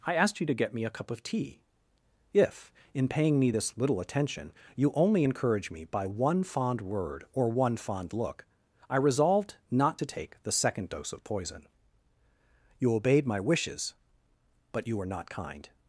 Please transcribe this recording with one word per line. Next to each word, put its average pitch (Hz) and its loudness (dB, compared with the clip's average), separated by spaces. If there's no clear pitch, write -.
I 170 -2
asked 190 2
you 165 0
to 147 0
get 113 0
me 113 -4
a 110 -4
cup - -10
of 117 -8
tea. 139 -6
If, - 4
in 131 2
paying 156 4
me 127 6
this 110 -2
little 120 0
attention, 87 -4
you 139 2
only 180 4
encourage 120 0
me 80 -12
by 98 -4
one 135 0
fond 127 -2
word 92 -6
or 127 2
one 120 2
fond 92 -6
look, 107 -6
I 131 0
resolved 147 2
not 139 2
to 143 -4
take - -12
the - -6
second 110 0
dose 73 -10
of - -14
poison. 95 -8
"You 120 2
obeyed 131 4
my 104 0
wishes, 107 -2
but 117 -6
you 113 -4
were 92 -4
not 92 -8
kind. 73 -10